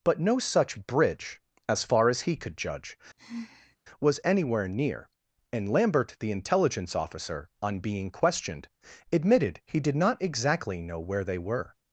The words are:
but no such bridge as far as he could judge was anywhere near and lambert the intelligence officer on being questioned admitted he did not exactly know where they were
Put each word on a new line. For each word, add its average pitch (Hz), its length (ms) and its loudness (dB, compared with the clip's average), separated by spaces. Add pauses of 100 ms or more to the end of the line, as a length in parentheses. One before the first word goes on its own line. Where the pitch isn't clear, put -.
but - 160 4
no 214 200 2
such - 480 0
bridge 120 560 0 (260)
as 110 140 0
far 117 260 4
as 123 120 0
he 170 140 0
could - 220 -10
judge 76 400 -8 (1040)
was 147 240 4
anywhere 127 420 2
near 101 400 -4 (420)
and 104 220 -4
lambert 151 480 2
the 110 120 -4
intelligence 107 640 0
officer 78 540 -6 (140)
on 101 180 -2
being 98 300 -4
questioned 92 580 -2 (420)
admitted 170 540 2
he - 160 -2
did 143 160 0
not 175 260 2
exactly 135 600 -2
know 85 160 -6
where 95 260 -2
they 92 140 -2
were 101 380 -6 (160)